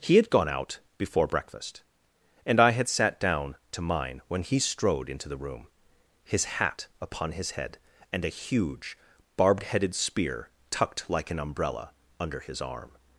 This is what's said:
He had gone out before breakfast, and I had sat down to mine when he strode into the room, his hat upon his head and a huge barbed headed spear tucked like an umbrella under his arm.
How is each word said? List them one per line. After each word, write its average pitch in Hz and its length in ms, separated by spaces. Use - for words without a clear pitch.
He 165 140
had 220 160
gone 87 180
out 67 300
before 90 300
breakfast, - 560
and 120 140
I 117 120
had 120 180
sat - 300
down 73 360
to - 100
mine 69 460
when 90 140
he 135 160
strode 78 520
into 69 200
the 69 80
room, 65 300
his - 220
hat - 420
upon 82 300
his 90 200
head - 260
and 90 120
a 82 60
huge - 680
barbed 98 280
headed 95 300
spear 65 560
tucked - 400
like 82 200
an 82 80
umbrella 73 540
under - 220
his - 220
arm. 62 300